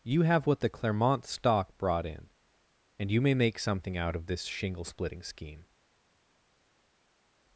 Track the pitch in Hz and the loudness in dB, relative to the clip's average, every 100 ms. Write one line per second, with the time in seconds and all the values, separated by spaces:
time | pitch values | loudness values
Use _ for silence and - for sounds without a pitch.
0 | - 151 165 170 143 139 110 - 117 107 | 2 2 4 4 2 2 0 0 -2 2
1 | 120 135 - - 123 107 92 _ 95 85 | 2 2 -4 -2 2 2 0 _ 0 0
2 | 85 78 80 _ _ _ _ _ _ - | -2 -10 -16 _ _ _ _ _ _ -6
3 | 101 110 139 131 117 - - 98 95 87 | 0 2 4 4 2 2 -2 -2 -2 -2
4 | 85 85 85 90 - - 98 87 85 - | -2 -2 -4 -6 -6 -6 -6 -6 -10 -6
5 | 87 87 - - 78 76 - _ _ _ | -6 -6 -14 -14 -14 -16 -20 _ _ _
6 | _ _ _ _ _ _ _ _ _ _ | _ _ _ _ _ _ _ _ _ _
7 | _ _ _ _ _ | _ _ _ _ _